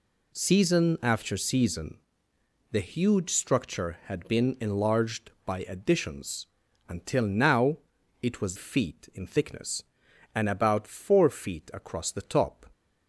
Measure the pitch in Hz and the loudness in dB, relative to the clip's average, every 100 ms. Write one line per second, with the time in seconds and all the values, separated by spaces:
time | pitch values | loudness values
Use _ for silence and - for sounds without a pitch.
0 | _ _ _ - - 190 180 175 170 165 | _ _ _ -8 4 4 6 4 2 2
1 | 120 110 - 98 - 131 117 - 78 - | 0 0 -2 -4 0 2 2 0 -8 -12
2 | _ _ _ _ _ _ _ 107 85 160 | _ _ _ _ _ _ _ -4 -4 0
3 | 196 202 - - - 127 - - 87 85 | 2 2 2 -4 0 0 0 -6 -6 -6
4 | - 92 - 113 123 131 110 101 107 113 | -8 -8 0 2 2 0 -4 0 2 2
5 | 113 113 - _ - 92 95 95 107 175 | 0 -4 -14 _ -8 -6 -6 -4 0 0
6 | - 69 - - - _ _ _ - 87 | 0 -10 -12 -12 -14 _ _ _ -12 -12
7 | - 131 107 101 147 123 131 160 _ _ | -4 -2 0 2 4 4 2 0 _ _
8 | _ _ 123 - 98 90 - - 87 - | _ _ -4 -2 -6 -6 -4 -2 -2 -6
9 | - - 95 151 - - - - - _ | -18 -14 -2 -2 -2 -10 -10 -10 -12 _
10 | _ _ - 117 104 101 110 107 - - | _ _ -8 -2 -2 2 2 2 -2 -18
11 | - 202 160 - - 82 - 87 - 87 | 4 6 6 2 -8 -8 -10 -16 -10 -8
12 | - - - 151 98 _ - _ _ _ | -6 -8 0 0 0 _ -20 _ _ _